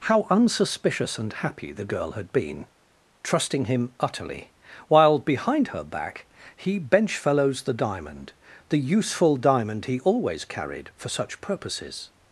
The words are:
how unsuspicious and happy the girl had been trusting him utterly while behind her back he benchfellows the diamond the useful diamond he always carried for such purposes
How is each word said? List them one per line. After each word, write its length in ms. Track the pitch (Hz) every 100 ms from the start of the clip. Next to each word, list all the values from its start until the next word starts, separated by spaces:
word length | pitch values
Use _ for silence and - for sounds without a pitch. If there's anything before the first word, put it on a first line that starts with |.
how 200 | - 220 208
unsuspicious 880 | 190 240 - 202 - 180 - 120 -
and 120 | 107
happy 400 | - 156 - 71
the 140 | 76
girl 280 | 104 98 82
had 180 | 90 90
been 340 | 135 76 73 - _ _ _ _ _
trusting 420 | - 165 - 143
him 280 | 107 127 123 -
utterly 520 | 143 - 78 69 - _ - - -
while 320 | 156 156 147
behind 500 | - 131 - 294 262
her 160 | 82
back 420 | 73 82 82 - - _ - -
he 220 | 185 202
benchfellows 880 | 139 190 220 - 147 143 139 131
the 100 | -
diamond 580 | 117 120 95 73 71 67 _ - - _
the 80 | 151
useful 580 | 131 208 185 - 170 139
diamond 500 | 139 131 107 107 113
he 140 | 127
always 460 | 185 240 135 80 -
carried 460 | - 73 71 71 _
for 120 | -
such 340 | - - -
purposes 680 | - 185 95 - - - - _ _